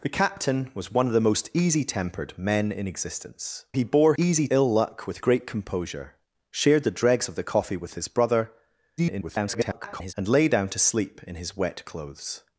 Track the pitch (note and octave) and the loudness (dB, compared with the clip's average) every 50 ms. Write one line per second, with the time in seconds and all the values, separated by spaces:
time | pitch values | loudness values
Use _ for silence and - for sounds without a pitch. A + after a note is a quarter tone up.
0 | - C#3+ - - G3 F#3+ - - - C#3+ C3 C3 C3 - _ G2 F#2 - A2+ B2 | -6 -4 0 0 0 0 0 -4 -2 -2 -2 -2 -4 -6 _ -10 -10 -2 0 0
1 | B2+ B2+ A2+ A2+ A2 A2 G#2+ - - - - E3+ F3 F3 D3+ D#3 C3 - - G#2 | 2 4 2 4 4 4 2 2 -2 -2 -2 0 2 2 2 0 -2 -2 -2 -4
2 | F2+ F2+ - - D2 - - - F2+ G#2 G#2 G#2 G#2 G#2 - G2 G2+ G2 E2 - | -4 -4 -4 -6 -8 -8 -8 -4 -2 0 0 2 0 -2 -4 -4 -6 -6 -6 -6
3 | - D#2+ - - - - - - - - - - _ _ - C3+ A#2+ G#2+ - D3 | -8 -8 -8 -10 -12 -14 -14 -14 -14 -12 -12 -14 _ _ -2 -2 0 4 4 6
4 | D#3 D#3+ D3 - E3+ F3+ E3+ D#3 D3+ - B2+ C3+ C#3 B2 G#2+ G#2+ A2 - - - | 6 6 6 4 2 2 2 2 2 2 4 4 4 4 4 2 2 0 -4 -10
5 | - - F#2 - - B2 B2 B2 - - - A2 F#2+ - - F2+ F2 E2+ - C#2+ | -10 -8 -8 -2 2 2 2 2 2 -4 -6 -6 -4 -4 -4 -4 -4 -6 -8 -12
6 | C2+ - _ _ _ _ _ _ _ _ - - - C#3+ D3 D3+ C#3+ A2 F#2 - | -12 -14 _ _ _ _ _ _ _ _ -8 2 4 6 6 6 4 0 0 2
7 | - A#2+ B2+ A#2 - - E2 - F2 - - G#2+ G2 - G2+ F2 F2 - - F2 | 4 4 4 2 0 -6 -6 -8 -8 0 0 0 0 0 -6 -6 -6 -8 -8 -10
8 | E2+ - _ A#2+ A#2+ A2+ A#2+ A2+ A2+ - - _ _ _ _ _ _ _ _ - | -10 -2 _ 2 2 4 4 0 0 -2 -10 _ _ _ _ _ _ _ _ -2
9 | E3+ E3+ - G2 F2 D#2+ - A2 G#2 G2+ - G#2 - - - - - - - - | -2 0 0 -4 -8 -4 -4 -2 -2 -2 -2 -2 -2 -4 -4 -8 -10 -12 -12 -12
10 | F#2 F#2+ - - F#2+ G2+ B2 C#3+ D#3 D3 B2 G#2 F#2+ F#2+ - A2+ - - - A2+ | -12 -8 -6 -4 0 2 4 4 4 4 2 0 0 -2 -2 -2 -2 0 0 0
11 | G2 - - - - - F2+ E2+ F2 E2+ - G2 F#2+ E2+ - - - - - E2 | -2 -2 -6 -16 -14 -12 -12 -10 -10 -10 -4 -4 -4 -4 -4 -8 -16 -12 -10 -10
12 | D2+ C#2+ C#2+ - - - - - _ _ _ | -10 -10 -12 -12 -12 -12 -12 -12 _ _ _